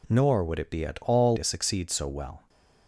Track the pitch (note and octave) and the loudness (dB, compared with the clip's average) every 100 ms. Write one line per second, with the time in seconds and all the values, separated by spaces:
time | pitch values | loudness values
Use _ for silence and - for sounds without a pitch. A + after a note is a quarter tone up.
0 | - A#2 C#3 A#2 E2+ D#2 - E2 D2+ - | 2 4 4 2 0 -4 -4 -4 -4 -6
1 | - A#2+ A#2+ A#2 - - - G2+ E2+ - | 0 4 4 2 -2 -4 -2 -2 -4 -4
2 | C#2+ C#2 C2+ C#2+ _ _ _ _ | -4 -6 -10 -12 _ _ _ _